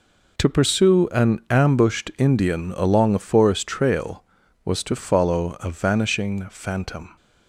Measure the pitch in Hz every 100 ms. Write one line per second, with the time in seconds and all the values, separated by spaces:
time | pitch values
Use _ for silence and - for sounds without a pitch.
0 | _ _ _ - 139 - 139 - 190 185
1 | 175 120 117 110 _ 123 143 127 113 -
2 | - - 135 127 90 82 87 92 92 104
3 | 110 101 - 113 107 92 - - 139 87
4 | - - _ _ _ _ - 92 - -
5 | - 95 87 85 85 - 90 82 95 107
6 | 110 - 101 98 95 - - 95 92 82
7 | 87 _ _ _